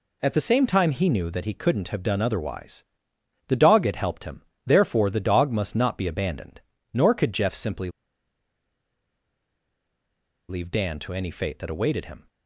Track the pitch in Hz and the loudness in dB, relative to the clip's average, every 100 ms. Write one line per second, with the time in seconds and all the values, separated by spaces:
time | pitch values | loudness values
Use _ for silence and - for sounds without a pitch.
0 | _ _ 135 156 - 247 269 190 170 127 | _ _ 0 0 2 2 4 4 2 2
1 | 185 110 85 90 104 - - 120 90 98 | 2 2 0 -4 -6 -2 0 0 -4 -4
2 | 95 101 117 104 73 50 50 - _ _ | -2 0 0 -2 -4 -8 -10 -14 _ _
3 | _ _ _ _ - 123 156 214 127 - | _ _ _ _ -4 4 6 6 2 -2
4 | 92 - - 67 _ _ - 160 - 117 | -4 -4 -12 -14 _ _ 2 4 4 2
5 | 101 104 98 104 147 110 101 110 123 - | 2 0 2 2 2 0 -2 0 0 0
6 | 92 80 95 69 - - _ _ _ 117 | -4 -2 -4 -4 -12 -20 _ _ _ 2
7 | 175 240 139 95 98 - 113 95 92 - | 2 4 0 0 -2 -2 -4 -4 -8 -8
8 | _ _ _ _ _ _ _ _ _ _ | _ _ _ _ _ _ _ _ _ _
9 | _ _ _ _ _ _ _ _ _ _ | _ _ _ _ _ _ _ _ _ _
10 | _ _ _ _ - 92 87 110 92 76 | _ _ _ _ -10 -8 -4 -2 -2 -6
11 | - 92 90 - 85 - 80 80 123 120 | -6 -6 -6 -4 -6 -6 -10 -4 -2 -2
12 | 80 - _ _ | -8 -18 _ _